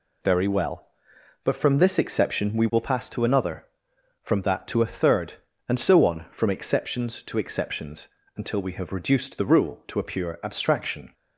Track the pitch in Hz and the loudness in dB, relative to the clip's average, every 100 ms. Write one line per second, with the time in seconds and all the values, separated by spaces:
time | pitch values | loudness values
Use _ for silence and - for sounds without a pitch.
0 | _ _ 98 90 98 98 76 80 _ _ | _ _ 2 2 2 0 -2 -6 _ _
1 | _ - _ _ - 131 147 139 185 - | _ -20 _ _ -2 2 2 4 4 2
2 | - - 95 - 104 110 113 113 - 127 | 2 2 0 0 -2 2 2 2 0 -2
3 | - - 117 135 90 80 _ _ _ _ | -2 -2 2 2 0 -8 _ _ _ _
4 | _ _ - 101 98 92 - 117 110 - | _ _ -2 0 0 -2 -2 -2 -2 2
5 | 151 104 85 - _ _ - 123 - 180 | 2 2 -2 -14 _ _ -4 0 6 6
6 | 98 80 - - 107 95 - 135 - 123 | 6 0 -12 -2 0 0 0 0 -2 -6
7 | 120 - - 113 95 - - - 73 76 | -4 -6 -4 -4 -2 -4 -4 -8 -8 -10
8 | - _ _ - 101 104 92 92 90 95 | -14 _ _ -6 -4 -2 -4 -6 -6 -4
9 | 85 131 - - 101 156 82 - - 104 | 0 0 0 -4 2 2 2 -8 -6 -6
10 | 98 95 87 82 104 - - 139 - 78 | -4 -6 -6 -6 -6 -2 0 0 -2 -10
11 | - _ _ | -14 _ _